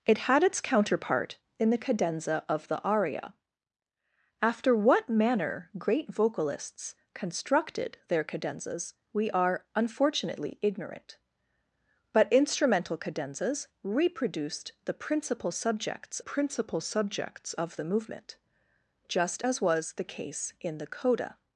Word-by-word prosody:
It 220 0 +6
had 265 +7 +5
its 380 - +4
counterpart 210 -1 +2 0.2
in 225 -1 +4
the 240 - +4
cadenza 170 - 0
of 155 0 -1
the 155 - -2
aria. 205 0 0 1.1
After 230 +3 +4
what 265 - +5
manner 220 -4 +2
great 215 - 0
vocalists 210 -8 -1 0.2
constructed 285 - -1
their - - +2
cadenzas - - -6 0.2
we 215 0 +1
are 180 0 +2
unfortunately 275 +7 0
ignorant, 210 -1 -4 0.9
but 220 -2 +6
instrumental 245 - +4
cadenzas 175 - -4 0.2
reproduced 230 - -1
the - - -2
principal 255 -11 -2
subjects 225 - -3
principal 275 - -2
subjects 210 +3 -3
of 165 +1 -4
the 155 - -5
movement, 215 +7 -4 0.7
just 175 +1 0
as 250 0 0
was 165 -3 +2
the 195 - -5
case 150 -5 -6
in 165 -4 -6
the 150 - -8
coda. 245 - -1
215 Hz, 115 wpm, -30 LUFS, 175-255 Hz, 1.1 s, It